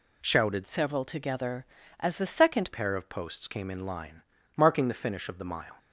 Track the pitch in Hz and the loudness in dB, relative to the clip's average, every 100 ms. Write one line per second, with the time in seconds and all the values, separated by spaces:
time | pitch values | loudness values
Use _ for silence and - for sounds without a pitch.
0 | _ _ - 135 110 98 95 - 147 143 | _ _ 2 4 4 0 -4 -2 0 -2
1 | 131 151 139 131 123 123 - - - - | -4 -6 -4 -2 -4 -4 -10 -20 -20 -4
2 | 175 - 190 - 320 247 185 - 104 98 | -4 -2 -4 4 4 6 -4 -4 -2 -2
3 | - - 82 - - 107 95 92 95 87 | -4 -8 -6 -6 -6 -6 -6 -6 -6 -6
4 | 80 80 _ _ _ - 156 151 127 110 | -10 -16 _ _ _ 6 6 6 0 0
5 | 120 95 - 90 90 82 80 - _ | -2 -4 -6 -8 -8 -8 -10 -20 _